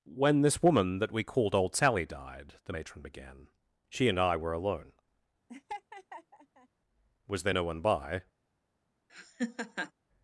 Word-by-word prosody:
"When 145 +2 +3
this 145 +1 +3
woman, 95 - +5
that 110 +3 -2
we 110 -1 -1
called 100 0 0
old 95 -3 +2
Sally, - - +4
died," 70 +1 -15
the - - -9
matron - - -10
began, 70 +2 -18 0.4
"she 130 - +1
and 100 -6 +3
I 90 -2 +3
were 80 +1 -5
alone." 80 - -4 2.3
"Was - - -5
there - - +2
no 90 -1 +1
one 80 -1 -6
by?" 90 -2 0
90 Hz, 130 wpm, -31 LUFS, 80-110 Hz, 2.3 s, woman